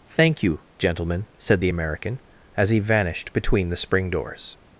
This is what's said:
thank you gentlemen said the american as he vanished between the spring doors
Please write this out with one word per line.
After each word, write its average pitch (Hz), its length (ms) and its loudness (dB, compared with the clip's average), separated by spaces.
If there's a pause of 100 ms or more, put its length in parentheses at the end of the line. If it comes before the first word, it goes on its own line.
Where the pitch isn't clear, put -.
thank 160 380 2
you 82 200 0 (180)
gentlemen 87 480 -2 (100)
said 95 240 2
the 92 80 2
american 85 560 -4 (340)
as 101 140 2
he 110 80 4
vanished 104 560 0
between 98 380 2
the 87 80 -2
spring 95 320 -4
doors - 480 -8 (220)